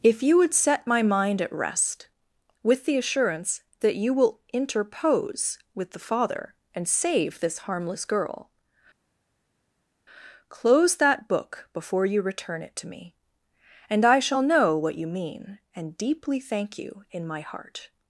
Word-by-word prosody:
If 230 +2 +5
you 315 +5 +6
would 345 -2 +4
set 290 -6 +4
my 235 -1 +3
mind 195 -2 +2
at - - -7
rest - - -1 0.6
with 250 +3 +2
the 305 -4 +1
assurance 225 - -1 0.2
that 215 - +2
you 235 +6 -1
will 230 -4 +3
interpose 270 - -1 0.2
with 185 -2 -7
the - - -14
father 280 +6 -3 0.2
and 175 -3 -7
save 345 - +1
this 165 -1 -3
harmless 180 0 -6
girl, 210 -2 -4 2.0
close 315 +10 +4
that 280 -8 +3
book - - -5
before 185 +2 -3
you 205 +2 +1
return 190 -4 -6
it - - -17
to - - -8
me, 175 - -16 0.7
and 215 +1 +2
I 250 +3 +8
shall 270 0 +1
know 290 - +4
what 155 0 -3
you 165 - -7
mean, 195 +5 -9 0.2
and 160 -2 -11
deeply 280 - -3
thank 215 -5 -6
you 200 -3 -13
in 175 -3 -9
my 155 -1 -7
heart. 150 - -13
220 Hz, 155 wpm, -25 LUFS, 185-270 Hz, 2.0 s, I